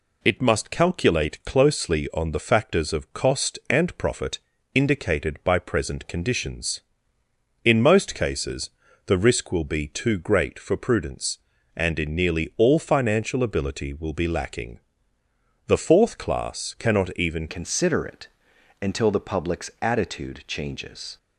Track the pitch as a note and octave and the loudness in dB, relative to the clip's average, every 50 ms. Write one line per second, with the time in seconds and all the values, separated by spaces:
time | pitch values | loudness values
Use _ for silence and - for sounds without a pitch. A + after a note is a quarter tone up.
0 | _ _ _ _ _ A#2 G2+ _ B2 A#2+ A2 G#2 - - - - E3+ F#3 F3+ - | _ _ _ _ _ 0 0 _ 2 2 2 2 0 -8 0 0 0 0 0 2
1 | - A2+ E2+ D#2 D2+ D#2 - - _ - - C3 C3+ D3+ D3 - - - E2+ D#2 | 2 4 4 4 0 -2 -4 -8 _ -2 2 4 4 4 2 0 -2 -2 0 0
2 | C#2+ C#2 - E2 E2 D#2+ D2+ D2+ - - A#2+ A2 - _ - E2+ D2+ - - D2+ | 0 -2 -4 -4 -4 -2 -4 -6 0 2 2 2 2 _ -2 -2 0 0 -4 -6
3 | C#2+ _ _ - - C3 C#3 - - - - - _ _ - D3 F3 E3+ - - | -6 _ _ 0 0 0 2 2 -4 -6 -6 -10 _ _ 2 2 2 0 -4 -4
4 | - D2+ - - - C2+ - - _ _ _ _ _ _ _ C3 C#3+ C3+ D3 - | -4 -4 -2 -2 -6 -6 -6 -8 _ _ _ _ _ _ _ 0 2 2 0 -2
5 | - F#2 D#2+ D2 D2+ D#2+ D2 - _ F#2 F2+ F2+ _ - - E2 - - D2+ C2+ | 0 -2 -2 0 -2 -6 -6 -2 _ 2 2 2 _ -2 -2 -2 -2 -2 -6 -8
6 | - - - E2+ E2+ B2 B2 - - C#2 B1 B1 - - - - _ _ _ _ | -8 -8 -6 -4 -2 -2 -4 -4 -6 -8 -10 -8 -6 -8 -8 -8 _ _ _ _
7 | _ _ _ _ _ _ _ _ _ _ _ _ _ A#2+ A2+ A2+ A#2 D3 F#3 G3+ | _ _ _ _ _ _ _ _ _ _ _ _ _ 4 4 6 6 6 6 6
8 | - - - - E2 C#2 C#2 - - - B1+ B1+ - - _ _ _ _ _ _ | 4 0 -4 -2 -2 -2 -2 -4 -6 -6 -6 -8 -10 -12 _ _ _ _ _ _
9 | _ - G2+ F2+ G2 B2 C#3 - - - - E2+ D#2+ C#2+ E2 D#2 D2 D2 _ - | _ 0 0 4 6 4 4 4 -2 -2 -2 -2 -2 -2 -2 -4 -4 -4 _ -4
10 | - A#2 A2 F2+ D#2+ - G#2 F2+ D2 C2 - - - - G2+ F2+ - - B2 G#2 | -2 -2 -2 -2 0 2 2 2 2 0 -6 -14 -4 -4 -4 -4 0 0 0 0
11 | D2+ C#2+ C2 - - - - _ _ _ _ _ _ _ _ - E2 E2 D#2+ D#2 | 0 -4 -10 -6 -6 -8 -8 _ _ _ _ _ _ _ _ -2 -2 -2 0 -2
12 | D#2 D2 D#2 E2+ F2+ F2 E2 D#2+ D#2+ - _ - A2+ B2 D3 E3 - - D#3+ C#3 | -2 -2 0 0 0 2 2 0 -2 -4 _ 2 4 4 4 2 2 2 0 2
13 | B2+ A2 G#2+ A2 G#2+ - - B2+ B2+ A2 - E2+ C#2 C#2 - - - C#2+ C#2+ C#2+ | 2 2 0 0 -2 -2 -2 -2 -2 0 0 -2 -2 -2 -6 -6 -8 -8 -8 -6
14 | D#2+ D#2+ D2+ - E2+ E2+ E2 D2+ C2 - - - A1+ A#1 A#1 - _ _ _ _ | -6 -6 -2 -2 -2 0 0 -2 -4 -6 -8 -10 -10 -10 -14 -18 _ _ _ _
15 | _ _ _ _ _ _ _ _ _ _ _ _ _ - G2 - - - D#3+ F#3+ | _ _ _ _ _ _ _ _ _ _ _ _ _ 2 2 2 6 6 6 6
16 | A#3 A3 - - - - C#2 B1 A1+ A#1 - - - - - _ - A2+ G#2+ G2+ | 6 4 0 -8 -4 -4 -2 -2 -4 -6 -8 -10 -12 -12 -12 _ 0 2 2 2
17 | F#2+ F2+ - - F2+ E2 D2+ E2 D#2+ D#2+ - F2 E2+ - - - E3 F3+ D3 F#2 | 2 0 -2 -2 -2 -2 -2 -4 -8 -6 -8 -10 -8 -6 -2 0 0 2 0 0
18 | C2+ - - _ - - _ _ _ _ _ _ _ _ _ _ G2+ G2 F#2 - | -2 -4 -12 _ -20 -20 _ _ _ _ _ _ _ _ _ _ -4 -4 0 2
19 | A#2+ G#2+ G2 G2 - - G#2+ F#2 D#2 F2 E2+ - - - _ _ - A2+ A#2 A2+ | 2 2 2 0 -2 -2 -4 -4 -2 -2 -4 -4 -6 -16 _ _ -2 0 0 0
20 | F#2 - - - C#2 C2+ C2+ - - - - - D2 C#2+ C2+ - - - - - | -2 -4 -6 -10 -10 -10 -10 -14 -12 -10 -8 -6 -6 -6 -8 -10 -12 -14 -14 -16
21 | - - - _ _ _ _ | -16 -16 -16 _ _ _ _